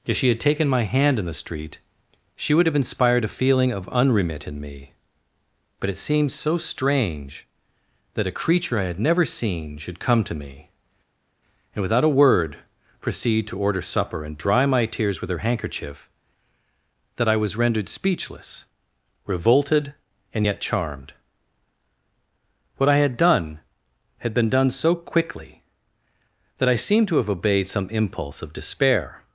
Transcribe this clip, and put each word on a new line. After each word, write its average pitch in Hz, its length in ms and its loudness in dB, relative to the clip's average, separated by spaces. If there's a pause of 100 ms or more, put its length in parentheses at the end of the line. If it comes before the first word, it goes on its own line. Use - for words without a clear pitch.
If 110 120 0
she 127 120 2
had 113 100 0
taken 151 280 0
my 127 160 2
hand 131 360 2
in 92 60 -2
the 82 80 -4
street 78 460 -8 (560)
she - 200 0
would 165 100 4
have 156 100 0
inspired 123 480 2
a 107 140 -6
feeling 131 340 2
of 98 200 -6
unremit 104 560 2
in 76 120 -8
me, 71 360 -12 (840)
but 98 120 -2
it 92 60 -6
seemed 151 340 0
so 165 260 -2
strange 101 880 -2 (680)
that 107 100 0
a 92 60 -2
creature 165 500 -2
I 98 60 0
had 85 120 -4
never 160 280 0
seen 80 520 -4
should 87 220 -10
come 117 240 2
to - 120 -4
me, 69 360 -12 (1040)
and 107 60 -2
without 107 220 2
a 160 60 4
word, 120 480 4 (440)
proceed 110 460 0
to 98 100 -8
order 98 240 0
supper 87 420 -4
and 78 140 -8
dry 113 300 2
my 127 180 2
tears 104 360 -2
with 90 100 -6
her 85 80 -2
handkerchief 95 680 -6 (1080)
that 113 140 0
I 110 80 2
was 107 200 -2
rendered 113 320 0
speechless, - 760 -6 (600)
revolted 135 680 2 (400)
and 107 100 2
yet 101 160 0
charmed. 73 540 -4 (1600)
What 143 140 2
I 143 80 4
had 139 180 2
done 95 460 2 (560)
had 110 160 -4
been 113 160 2
done 131 200 4
so 165 260 2
quickly - 680 -4 (960)
that 131 120 2
I 123 60 2
seemed 208 340 2
to 165 80 2
have 104 120 2
obeyed 98 400 2
some 95 200 -2
impulse 95 520 -2
of 76 100 -10
despair. 92 680 -2 (140)